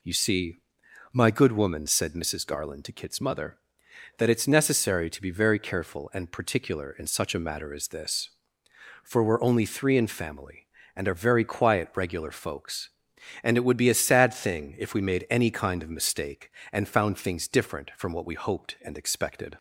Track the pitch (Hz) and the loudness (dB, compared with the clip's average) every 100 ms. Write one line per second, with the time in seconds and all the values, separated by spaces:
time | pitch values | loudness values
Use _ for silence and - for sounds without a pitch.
0 | - 87 - 92 87 - _ _ _ - | -4 -2 0 0 -2 -8 _ _ _ -20
1 | - 127 113 110 135 107 101 78 76 - | -4 6 6 8 6 6 2 0 -2 -2
2 | 82 85 82 95 - 73 76 73 - - | -2 -4 -6 -6 -6 -6 -6 -10 -14 -12
3 | - - 135 71 76 _ _ _ _ - | -10 -6 -4 -4 -8 _ _ _ _ -20
4 | - - 113 113 - 151 151 147 - 90 | -20 0 2 2 4 4 4 0 2 0
5 | 82 - 95 90 110 107 - 92 80 73 | -2 -4 -8 2 2 2 0 -6 -6 -10
6 | 71 98 87 - - 127 - 80 69 - | -8 -8 -8 -8 -4 -4 -2 -6 -6 -10
7 | 78 - 98 92 82 76 76 73 - 80 | -6 -4 -2 -2 -4 -6 -10 -10 -10 -10
8 | 78 - - _ _ _ _ _ - - | -6 -6 -8 _ _ _ _ _ -20 -20
9 | - 120 110 110 123 120 104 - 135 131 | -2 0 2 4 4 2 0 0 2 4
10 | 110 - 80 71 69 - _ _ - - | 2 -4 -10 -10 -18 -20 _ _ -18 -4
11 | 95 87 117 120 110 - 117 101 80 - | -4 0 2 2 2 2 4 4 0 -4
12 | 90 90 78 - 85 71 - - - _ | -4 -4 -8 -8 -10 -10 -10 -12 -12 _
13 | _ _ - - 120 117 123 120 123 110 | _ _ -20 -4 0 2 4 4 4 4
14 | - 127 127 - 104 82 71 87 - 107 | 6 6 6 2 -4 -4 -8 -10 -4 0
15 | 98 92 - 120 117 - 101 90 80 80 | 0 0 0 2 2 2 -2 -2 -6 -4
16 | - - 71 71 - - - 101 101 113 | -4 -4 -6 -10 -20 -20 -6 -4 2 2
17 | 104 95 98 85 - 127 - 76 69 - | 2 0 -4 -4 0 0 0 -8 -12 -8
18 | 95 82 85 80 - 92 - - 90 76 | -6 -6 -6 -6 -4 -4 -6 -14 -12 -8
19 | - - 80 - - - | -6 -4 -4 -6 -14 -12